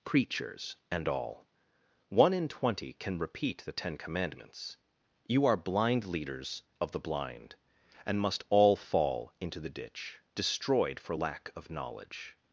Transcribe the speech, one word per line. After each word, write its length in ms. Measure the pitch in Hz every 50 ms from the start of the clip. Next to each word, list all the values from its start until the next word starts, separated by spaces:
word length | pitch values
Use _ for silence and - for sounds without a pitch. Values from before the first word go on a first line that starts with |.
| _
Preachers 720 | - - 143 117 - - - - 53 50 - - - - _ _ _
and 160 | 87 85 78
all, 380 | 73 69 65 60 57 53 - - _ _ _ _ _ _ _ _ _ _ _ _ _
one 240 | 95 104 135 180 190
in 140 | 185 165
twenty 460 | 143 - - - 123 104 - - 65 -
can 240 | _ - 98 95
repeat 460 | 82 82 80 - - - 87 82 - -
the 60 | -
ten 260 | - - - 90 78
commandments. 800 | - - 78 80 90 92 78 69 62 55 52 - - - - - _ _ _ _ _ _ _ _ _ _
You 180 | - 120 135 143
are 100 | 131 113
blind 500 | 87 - 92 90 104 110 117 123 123 107
leaders 580 | 95 85 80 76 67 67 65 65 - - - _ _ _ _
of 100 | - 80
the 80 | - 76
blind, 560 | 65 76 78 71 71 64 60 58 57 - - _ _ _ _ _ _ _ - - -
and 140 | - 104 104
must 240 | 101 98 - - - _
all 260 | 101 104 104 104 101
fall 560 | - - - - 87 76 69 65 58 58 - _ _
into 200 | 92 87 - 85
the 100 | 76 73
ditch, 500 | - - 60 57 _ - - - - - _ _ _
destroyed 640 | - 101 - - - - - 135 120 92 69 67 -
for 160 | - - 85
lack 380 | 78 80 78 71 - _ - _
of 140 | - - -
knowledge!" 680 | 80 76 67 - - 52 52 _ - - - - - _ _ _